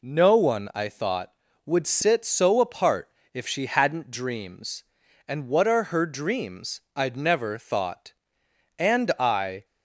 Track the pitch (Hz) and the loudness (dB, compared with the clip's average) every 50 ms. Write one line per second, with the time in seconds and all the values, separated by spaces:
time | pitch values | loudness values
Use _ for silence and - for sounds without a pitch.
0 | - 127 143 160 175 196 220 233 190 139 113 104 101 - - 107 104 104 - - | -12 -2 2 6 6 8 8 6 4 2 0 -2 -6 -8 -6 -6 -6 -6 -6 -4
1 | 117 98 92 90 92 _ _ _ _ _ _ _ _ 147 165 175 151 - - - | -2 -2 -2 -2 -4 _ _ _ _ _ _ _ _ -2 -2 0 0 0 0 2
2 | - 208 226 226 - - - - 185 180 208 247 233 240 - - 190 160 113 90 | 4 4 2 2 0 -4 0 2 4 4 4 4 2 0 0 0 2 2 2 0
3 | - _ _ _ _ _ _ 127 117 - - 139 135 117 - 143 139 143 156 165 | -6 _ _ _ _ _ _ -10 -8 -8 -6 -6 -6 0 2 2 2 2 0 -6
4 | 147 127 117 120 127 127 120 110 101 90 90 95 107 - - - _ _ _ _ | -10 -10 -10 -8 -6 -6 -6 -6 -8 -12 -14 -14 -12 -12 -12 -12 _ _ _ _
5 | _ _ _ _ _ - 139 151 139 120 135 160 196 220 233 233 208 - 170 165 | _ _ _ _ _ -8 -8 -8 -4 0 2 2 4 4 2 2 0 0 0 -2
6 | 170 165 131 135 147 175 240 269 160 95 90 95 - - - - _ _ _ - | -2 -2 -4 -6 -4 -4 -4 -4 -6 -8 -10 -12 -10 -10 -10 -10 _ _ _ -4
7 | 135 131 120 131 147 165 175 135 120 107 107 113 - - 123 104 92 87 90 _ | -4 -2 -2 -2 0 0 0 0 0 -6 -6 -8 -6 -2 -2 -2 0 -2 -6 _
8 | _ - _ _ _ _ _ _ _ _ _ _ _ _ _ - 165 202 233 247 | _ -20 _ _ _ _ _ _ _ _ _ _ _ _ _ -2 0 2 2 2
9 | 247 185 - - 127 120 110 98 98 95 95 98 _ _ _ _ | 0 -2 0 0 0 0 2 0 -2 -4 -6 -10 _ _ _ _